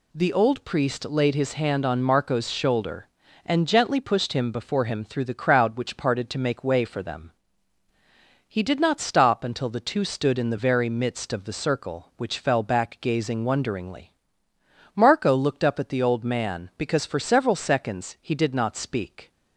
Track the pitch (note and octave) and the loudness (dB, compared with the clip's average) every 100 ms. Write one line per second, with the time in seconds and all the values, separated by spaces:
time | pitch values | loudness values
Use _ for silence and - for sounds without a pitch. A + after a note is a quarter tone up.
0 | _ D#3 F3 D3+ A#3 C#4 - E3+ C#3 - | _ -2 0 4 2 2 -2 -2 -2 -4
1 | - D3+ D3 C#3+ C#3 - D3+ C#3 C3+ B2+ | -4 2 2 2 -4 -2 -2 0 0 0
2 | C3 C3+ - B2 - - C#3 A#2+ F#2 E2+ | 4 2 2 -4 -2 -2 0 0 -2 -10
3 | - _ _ - - E3+ D#3+ A3 A#3+ C#4 | -14 _ _ -16 -2 0 4 2 2 -2
4 | - G3 - C#3 A#2+ A2+ - C#3 A#2 A2 | 0 -2 0 -2 -2 -4 -2 -2 0 -4
5 | A2 - B2+ A#2+ - C#3 A2+ A2+ A#2+ - | -6 -6 -6 -4 4 6 4 0 -10 -4
6 | C#3 B2 A#2+ C3+ B2+ A#2 C3 C3 A#2 G2+ | 0 0 -2 -4 -4 -2 0 0 0 -6
7 | F2+ D#2 E2 _ _ _ _ _ _ _ | -8 -12 -16 _ _ _ _ _ _ _
8 | _ _ _ _ _ A3 G#3 C#4 D#4+ G3 | _ _ _ _ _ -4 -2 0 0 -2
9 | - E3 B2+ A#2 A#2+ A#2 B2+ A#2 - G3+ | 0 4 4 2 -4 -6 -6 -6 -4 -4
10 | G3 - C#3+ B2+ A#2+ A2 B2+ B2 A#2 A#2 | -4 -2 0 0 -2 0 2 2 0 -2
11 | B2 - - G#2+ F#2+ - - C3+ F#2+ E2+ | -4 -4 -8 -8 -6 -4 -2 -2 -4 -12
12 | _ _ A#2 - - A#2 A2 A#2+ A#2 - | _ _ -8 -4 0 0 2 0 0 -4
13 | B2+ A#2 A2 A2+ A#2 C3+ B2 F#2+ F2+ F#2 | -2 -2 -2 -4 0 0 -2 -4 -8 -14
14 | - _ _ _ _ _ _ _ - - | -18 _ _ _ _ _ _ _ -12 4
15 | A#3 D#4 D#3+ C3 C#3+ - D3+ - C3+ C3 | 6 6 4 4 2 2 0 0 -6 0
16 | B2 B2 A#2+ A#2+ G#2+ F2+ F2+ - D3+ D#3 | 0 0 -2 -2 -2 -6 -10 -10 -2 -2
17 | - D3 - B3 C4 F#3 - C#3 - F#2+ | -2 -6 2 2 2 -2 0 -2 -2 -8
18 | - - - D3 D3+ C3 A2 - - B2 | -10 -18 -6 0 0 2 -2 -4 -6 -4
19 | F#2 - - _ _ | -6 -12 -20 _ _